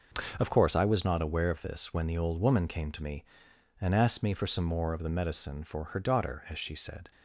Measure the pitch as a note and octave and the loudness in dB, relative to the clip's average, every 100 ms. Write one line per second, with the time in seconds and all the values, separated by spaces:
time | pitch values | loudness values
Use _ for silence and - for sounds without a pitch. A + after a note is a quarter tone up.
0 | _ - - - - B2 E2+ E2+ G2+ G#2+ | _ -8 -8 -2 2 6 6 4 4 2
1 | F#2 E2+ D#2 E2 E2+ E2 D#2+ - - E2+ | 2 0 0 2 0 0 -4 -2 -2 0
2 | D#2+ E2 E2+ E2 A2+ A#2+ E2 - D#2 - | 0 0 0 2 4 4 2 -4 -6 -6
3 | D2 C#2+ - - - - _ _ F#2 G2 | -8 -8 -12 -20 -20 -20 _ _ 2 4
4 | A#2 - G#2 G2 F#2+ - E2+ E2 E2 E2 | 4 2 0 -2 0 0 0 0 -2 -2
5 | E2 E2+ E2+ - - C#2+ - D#2 D#2+ G2 | -2 -2 0 0 -2 -8 -8 -8 -6 -4
6 | G2+ B2+ - - - E2 - - - D2+ | 0 0 0 -8 -10 -10 -6 -6 -6 -8
7 | F2 _ | -16 _